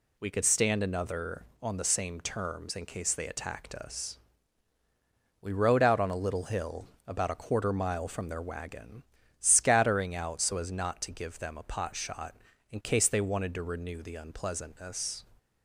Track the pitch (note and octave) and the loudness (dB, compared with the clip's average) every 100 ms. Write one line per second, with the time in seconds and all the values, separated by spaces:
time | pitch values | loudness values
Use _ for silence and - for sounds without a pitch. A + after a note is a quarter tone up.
0 | _ _ G#2 G2 - - G#2+ G#2+ G2 F2+ | _ _ -4 2 2 4 4 4 2 0
1 | F2+ E2+ E2+ F2+ - _ A#2 F#2+ F2 - | -2 -4 -4 -8 -14 _ -6 -2 0 0
2 | F2+ E2+ - A2 F2+ D#2+ E2 G2 E2+ F2+ | -2 -6 -8 -4 -4 -6 -8 -8 -8 -4
3 | E2+ - D#2+ - - - - - - - | -2 -2 -4 -6 -6 -8 -10 -12 -10 -10
4 | - - _ _ _ _ _ _ _ _ | -10 -12 _ _ _ _ _ _ _ _
5 | _ _ _ _ G2 G2 G#2+ B2+ B2 G#2+ | _ _ _ _ -4 2 6 8 8 8
6 | G2 F#2 G2 F#2+ F2+ G#2+ E2 E2 - _ | 4 0 0 -2 -2 -2 -2 -8 -12 _
7 | - G2 F2 E2 - A#2 G2+ G2 F#2 F2 | -8 -2 -2 -2 0 2 2 0 0 -2
8 | F2 - F2 E2 F2 E2 D#2+ - - A#2 | -4 -6 -6 -6 -6 -8 -10 -12 -14 -18
9 | - _ _ _ - - - A2+ A2+ G2+ | -20 _ _ _ 6 8 8 8 8 4
10 | F#2 F2 E2+ D#2+ - F#2+ E2+ F#2 F2+ - | 2 -2 -4 -2 -2 0 -2 -2 -2 -4
11 | - F2+ E2 - D#2+ D#2 - - F2 - | -8 -6 -10 -6 -10 -8 -8 -6 -4 -6
12 | - - D#2+ - - _ _ G#2 - A#2 | -8 -6 -10 -12 -20 _ _ -10 0 2
13 | - G#2+ G2 G2 F#2 F2+ E2+ E2+ F2 E2 | 4 2 0 0 -2 -4 -4 -4 -6 -8
14 | F2 E2 D#2+ - G2 F2 E2 - F#2 F2+ | -10 -10 -10 -6 -6 -6 -10 -12 -12 -6
15 | - - - _ _ _ | -6 -8 -14 _ _ _